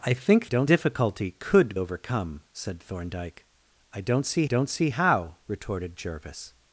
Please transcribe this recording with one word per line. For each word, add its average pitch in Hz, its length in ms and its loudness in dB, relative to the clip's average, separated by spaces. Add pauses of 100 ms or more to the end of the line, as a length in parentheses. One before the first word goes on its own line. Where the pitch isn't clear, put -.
"I 127 120 2
think 220 320 4
don't 131 260 2
difficulty 117 720 2
could 147 360 4
overcome," 90 640 -4 (120)
said - 300 -10
Thorndyke. 87 640 -8 (480)
"I 101 60 -8
don't 123 260 0
see 160 180 0
don't 135 260 2
see 160 180 0
how," 113 480 0 (120)
retorted 90 500 -4
Jervis. - 560 -10 (180)